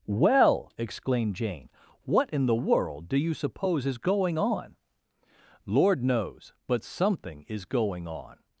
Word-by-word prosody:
"Well!" 110 - +4
exclaimed 115 -2 -2
Jane. 90 - -5 0.4
"What - - +2
in 135 -3 +1
the 115 - +4
world 85 -8 0
do 135 - 0
you 160 +3 0
suppose 155 0 -2
is 135 -3 -2
going 185 - +1
on?" 215 +7 -1 0.9
"Lord 190 -10 +3
knows, 125 -5 -2
but 120 -3 -1
something 175 - -2
is 105 +2 -8
going 100 -7 -2
on. 80 -1 -10
125 Hz, 140 wpm, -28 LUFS, 105-165 Hz, 0.9 s, Well